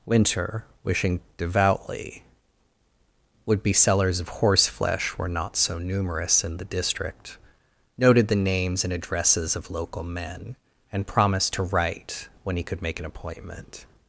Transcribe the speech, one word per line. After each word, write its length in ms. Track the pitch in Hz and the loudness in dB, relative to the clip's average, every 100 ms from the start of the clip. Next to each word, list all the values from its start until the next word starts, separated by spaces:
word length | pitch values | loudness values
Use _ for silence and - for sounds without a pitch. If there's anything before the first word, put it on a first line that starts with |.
Winter, 600 | - 113 104 95 87 113 - _ | 4 4 4 2 -4 -6 -10 _
wishing 380 | - 92 95 90 - - | -2 0 2 0 -4 -6
devoutly 840 | 85 98 98 - - - - - - _ _ _ _ _ _ _ _ _ _ _ | 0 4 4 4 -4 -10 -10 -14 -20 _ _ _ _ _ _ _ _ _ _ _
would 180 | - 104 | 0 2
be 100 | 104 | 2
sellers 460 | 98 - 98 95 90 | 4 4 4 2 0
of 100 | 82 | -6
horseflesh 880 | - 107 95 - - 90 90 - - | 0 4 4 2 0 -2 -2 -6 -6
were 100 | 90 | -4
not 280 | 85 85 - | -4 -4 -2
so 220 | - 85 | -2 -2
numerous 680 | 90 98 92 82 87 - | -2 -2 -2 -2 0 0
in 140 | 92 85 | 0 -8
the 60 | |
district, 720 | 87 90 - - 82 - - - - _ _ _ _ - | -4 -4 -2 -4 -6 -8 -20 -20 -20 _ _ _ _ 2
noted 300 | 127 120 104 | 6 6 6
the 80 | 104 | 2
names 480 | 95 92 92 92 | 2 2 0 0
and 80 | 92 | -2
addresses 640 | 87 - 85 - 87 80 85 | -4 -4 0 2 2 0 -4
of 140 | - | -4
local 340 | 82 82 85 | -6 -6 -6
men, 520 | 85 87 85 87 101 127 _ _ _ | -6 -6 -8 -10 -12 -14 _ _ _
and 140 | 98 98 | -6 0
promised 460 | - 104 92 - | 4 4 4 0
to 80 | - | -2
write 680 | 92 92 85 85 - - - - | 0 2 0 -2 -12 -14 -14 -8
when 120 | 98 87 | -4 -4
he 60 | |
could 200 | 85 82 | -4 -4
make 160 | 82 - | -4 -6
an 80 | 78 | -10
appointment. 800 | - 87 82 85 85 76 - - _ | -10 -10 -10 -12 -14 -14 -18 -20 _